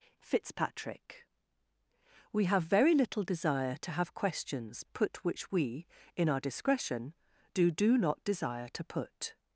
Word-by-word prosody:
FITZPATRICK: 485 Hz, -1 st, -4 dB, 1.1 s
We 210 Hz, -1 st, +3 dB
have 190 Hz, -1 st, +3 dB
very 205 Hz, -, +6 dB
little 240 Hz, -7 st, +2 dB
desire 145 Hz, -8 st, 0 dB
to 175 Hz, -, -6 dB
have 175 Hz, +2 st, -1 dB
questions 135 Hz, -, -3 dB
put 215 Hz, -, -2 dB
which 175 Hz, -, -3 dB
we, 155 Hz, -4 st, -1 dB, 0.3 s
in 170 Hz, -3 st, +3 dB
our 135 Hz, -2 st, +2 dB
discretion, 140 Hz, -, -1 dB, 0.4 s
do 175 Hz, -2 st, +5 dB
do 210 Hz, +9 st, +4 dB
not 160 Hz, -10 st, +1 dB
desire 120 Hz, -12 st, -2 dB
to -, -, -7 dB
put. -, -, -6 dB
175 Hz, 130 wpm, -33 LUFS, 135-205 Hz, 1.1 s, very